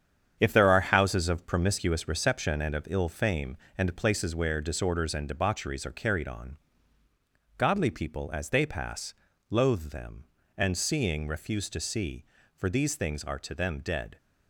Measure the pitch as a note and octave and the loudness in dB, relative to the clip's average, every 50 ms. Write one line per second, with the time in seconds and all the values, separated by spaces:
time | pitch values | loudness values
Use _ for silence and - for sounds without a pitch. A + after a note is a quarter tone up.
0 | _ _ _ _ _ _ _ _ A#2 A2 - A2 G2+ F#2+ F#2 F#2+ F#2+ - - G2 | _ _ _ _ _ _ _ _ 0 6 8 8 10 10 8 6 6 6 4 6
1 | G2 F#2+ - F#2+ E2 F2 F2 D#2+ - - - F#2 E2+ G2 G2+ - - F2+ E2 D#2+ | 6 4 2 0 2 0 -2 -2 -2 -2 0 2 2 2 0 0 0 0 0 0
2 | - - - - - C3+ B2+ - - - D2+ D2+ D2+ D#2 D2 D2+ - D#2 E2+ G2 | -2 -4 -4 0 0 0 0 0 -2 -2 0 0 -2 -2 -2 -4 -4 -2 0 0
3 | F2+ E2 - - A#2 G#2+ F2+ D#2 C#2 C2 C2+ - - - _ - F#2+ F2+ - - | 0 0 0 0 0 0 0 -2 -4 -6 -10 -14 -18 -14 _ -2 -2 -2 0 2
4 | - A2 G#2 - - E2+ D#2+ D#2+ E2+ D#2+ D#2 D2+ D2 E2+ D#2+ - G2 F2+ E2+ E2+ | 2 2 2 2 -2 -2 -2 0 0 0 0 -2 -2 -4 -2 0 0 0 2 0
5 | E2 D#2 - D2+ D2 C#2 D2 C#2+ F2+ G2+ A2 - - C#2+ C#2 C2+ - C2 - - | 0 -2 -2 -4 -4 -6 -2 0 0 0 0 -2 -6 -8 -8 -6 -8 -10 -10 -2
6 | - A#2 G2+ E2+ C#2 C2 A#1+ A1 A#1 C2 C#2+ - _ _ _ _ _ _ _ _ | 0 0 0 0 -2 -4 -8 -10 -12 -14 -14 -16 _ _ _ _ _ _ _ _
7 | _ _ _ _ _ _ _ _ _ _ _ - A#2+ D3+ G3 G#3 F3 A2+ E2+ - | _ _ _ _ _ _ _ _ _ _ _ 0 0 0 2 2 0 0 0 -2
8 | D#2+ C#2+ - D2 C#2+ - - D2+ C#2+ - - C3+ D#3 D3+ - E2 B1+ A#1 A#1 - | -8 -6 -4 -6 -6 -4 -4 -6 -4 0 0 0 0 0 -4 -6 -6 -6 -8 -10
9 | - - - _ _ _ _ _ _ _ G2 A2+ C3 C3+ A#2+ F2 D#2 D2 D2+ C#2 | -10 -12 -14 _ _ _ _ _ _ _ 2 4 4 4 2 0 -4 -8 -10 -10
10 | A#1+ A1+ A1 A#1 - _ _ _ _ _ _ - G2 F#2+ F2+ - - - D#3 D3+ | -12 -12 -14 -16 -18 _ _ _ _ _ _ -2 0 0 0 0 0 -2 0 0
11 | B2+ F2+ D#2 D2+ D#2 D2+ D2+ - - - A2 G#2 F#2 - - - - - - A#2 | 2 0 0 0 -2 -4 -6 -6 -4 -4 -4 -4 -4 -4 -6 -6 -6 -4 -4 -4
12 | G2 D2 B1+ - - _ _ _ _ _ _ _ - F#2+ - C3 D3 D3 - - | -4 -4 -6 -10 -16 _ _ _ _ _ _ _ -4 0 0 0 0 0 -2 -2
13 | G2+ D#2 D2 D2 - C#2+ C#2 C2+ - - - D#2 F2+ F#2 D#2+ C#2 C2+ - E2+ C#2+ | -2 -4 -2 -4 -4 -6 -8 -8 -8 -10 -4 -4 -2 -2 -2 -4 -4 -4 -4 -4
14 | A1+ G#1+ - _ _ _ _ _ _ | -4 -8 -14 _ _ _ _ _ _